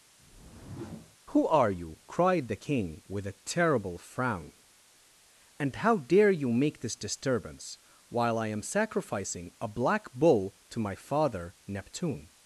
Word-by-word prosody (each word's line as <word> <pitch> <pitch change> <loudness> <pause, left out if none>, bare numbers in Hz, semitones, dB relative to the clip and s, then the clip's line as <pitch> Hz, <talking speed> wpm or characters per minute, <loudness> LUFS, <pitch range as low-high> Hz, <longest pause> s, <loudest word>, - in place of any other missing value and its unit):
"Who 295 0 +5
are 100 - +5
you?" 85 -4 -9
cried 170 -7 +2
the 105 - -3
king, 100 - -4
with 100 +1 -6
a 100 - -9
terrible 100 - +1
frown. 115 - -4 1.1
"And 140 -4 -2
how 230 +2 +4
dare 200 - +6
you 140 -10 0
make 145 +5 +2
this 115 -5 -4
disturbance, - - -4 0.3
while 120 -1 +1
I 110 - -2
am 105 -1 -5
sacrificing 180 - -2
a 115 - -4
black 125 - 0
bull 125 - +4
to - - -8
my 100 -4 -3
father 100 - -2
Neptune?" 100 -1 -6
120 Hz, 135 wpm, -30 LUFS, 100-155 Hz, 1.1 s, dare